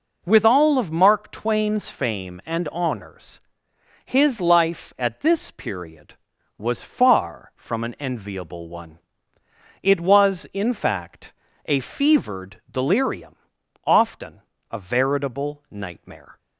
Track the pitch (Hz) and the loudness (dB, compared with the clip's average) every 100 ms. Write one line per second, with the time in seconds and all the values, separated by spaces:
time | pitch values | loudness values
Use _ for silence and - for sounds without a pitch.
0 | _ _ - 214 220 269 302 277 185 160 | _ _ 2 4 6 4 4 2 0 4
1 | 190 208 - - 220 214 214 214 - - | 4 4 -4 -8 -2 0 0 -2 -6 -4
2 | 123 104 92 90 - 165 175 170 175 113 | -4 -4 -8 -12 -6 -4 -4 -2 -2 -4
3 | 85 85 - - _ _ _ _ _ _ | -8 -18 -18 -18 _ _ _ _ _ _
4 | _ 262 294 226 175 170 165 175 - - | _ 2 2 2 4 4 4 -4 -14 -4
5 | 123 - 311 339 - - 120 95 85 80 | -4 0 0 0 -2 -10 -8 -6 -8 -14
6 | - - _ _ _ _ 110 123 - - | -20 -20 _ _ _ _ -4 -4 -8 2
7 | 254 165 87 80 - _ - 113 117 - | 4 4 0 -12 -20 _ -6 -4 -4 -6
8 | 139 123 101 95 82 87 85 85 85 80 | -6 -6 -6 -8 -6 -10 -10 -10 -12 -18
9 | _ _ _ _ _ _ _ _ 190 185 | _ _ _ _ _ _ _ _ 0 0
10 | 170 202 196 185 - 196 226 233 131 95 | 4 4 4 0 -8 -4 -2 0 -2 -2
11 | 85 _ - _ _ _ - 143 - - | -8 _ -20 _ _ _ -2 -2 -2 -2
12 | 277 302 117 95 95 - _ 131 135 220 | 2 2 2 -8 -10 -18 _ -4 0 0
13 | 262 98 80 _ _ _ _ _ - 185 | 0 -6 -12 _ _ _ _ _ 2 2
14 | 226 - 85 80 _ _ _ 110 92 120 | 2 -4 -16 -16 _ _ _ -10 -2 0
15 | 135 143 135 127 147 143 _ 104 95 87 | 2 0 -2 -4 -6 -8 _ -8 -8 -10
16 | - 78 73 - _ | -16 -18 -18 -20 _